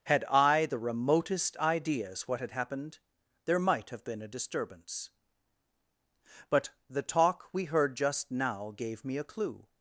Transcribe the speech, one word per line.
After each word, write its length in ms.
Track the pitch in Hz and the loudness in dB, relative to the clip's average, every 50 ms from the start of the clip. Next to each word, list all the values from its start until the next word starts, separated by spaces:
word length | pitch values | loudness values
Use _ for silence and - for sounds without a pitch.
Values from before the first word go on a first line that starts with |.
| _ | _
Had 180 | - 151 131 110 | 2 2 2 2
I 400 | - - 139 139 143 151 156 160 | 4 6 6 8 8 6 4 2
the 140 | 139 139 117 | 0 -2 -2
remotest 760 | 113 120 117 117 123 135 156 170 165 - 190 175 - - - | -2 -2 -2 0 4 4 4 4 4 0 -4 -2 -2 -4 -4
ideas 680 | - 156 160 165 165 147 156 151 123 101 92 95 - - | -2 0 0 0 0 -2 -2 -2 -2 -4 -6 -8 -12 -4
what 140 | - 127 120 | -4 -4 -4
had 120 | 131 110 | -4 -6
happened 480 | - 127 123 - 139 135 143 156 - _ _ _ _ _ _ _ _ _ _ | -4 -6 -4 -4 -6 -8 -8 -10 -14 _ _ _ _ _ _ _ _ _ _
there 140 | - 170 180 | 0 0 2
might 300 | 180 190 160 113 104 - | 4 2 0 0 -2 -10
have 140 | 127 110 _ | -12 -10 _
been 180 | 120 113 104 | -8 -8 -8
a 60 | 110 | -8
disturbance. 840 | 107 117 123 - - - 147 117 - 92 85 _ - - - - - _ _ _ _ _ _ _ _ _ _ _ _ _ _ _ _ _ _ _ _ _ _ _ - - - - _ | -10 -8 -8 -8 -4 -4 -4 -4 -4 -8 -20 _ -14 -12 -12 -12 -14 _ _ _ _ _ _ _ _ _ _ _ _ _ _ _ _ _ _ _ _ _ _ _ -20 -20 -20 -4 _
But 200 | - 139 - - _ _ _ _ | 0 2 2 0 _ _ _ _
the 140 | 131 139 | -6 -6
talk 460 | 139 - - 165 165 175 180 - - _ | -4 0 4 4 4 4 2 -2 -14 _
we 120 | - 185 185 | -6 -6 -4
heard 320 | 143 156 160 143 139 127 | 0 2 2 2 2 0
just 340 | 127 139 143 143 - - _ | 0 0 0 0 -2 -6 _
now 420 | 127 127 135 127 107 98 104 107 104 | -2 -2 -2 -2 -2 -4 -8 -10 -8
gave 300 | - 120 113 113 - - | -6 -6 -6 -6 -6 -6
me 120 | 135 131 | -6 -6
a 80 | 143 147 | -6 -6
clue." 420 | - - 220 214 160 104 101 - _ _ _ | -8 -6 -6 -6 -6 -6 -12 -18 _ _ _